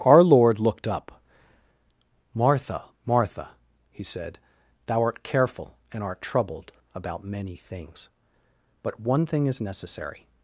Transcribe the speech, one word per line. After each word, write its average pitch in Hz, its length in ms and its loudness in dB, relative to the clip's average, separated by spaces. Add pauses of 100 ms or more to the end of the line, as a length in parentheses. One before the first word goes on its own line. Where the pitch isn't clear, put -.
Our 151 200 10
Lord 120 360 6
looked 110 280 -2
up:" - 340 -8 (1120)
Martha, 120 520 0 (200)
Martha," 117 460 -2 (400)
He - 120 -14
said," 85 360 -8 (480)
thou 113 140 0
art 117 200 -2
careful - 560 -4 (140)
and 107 120 -8
art 92 180 -8
troubled - 500 -4 (240)
about 87 280 -10
many 98 320 -10
things. 80 540 -14 (720)
But - 180 -8
one 131 260 0
thing 147 200 -2
is 131 140 -4
necessary. 87 680 -8 (140)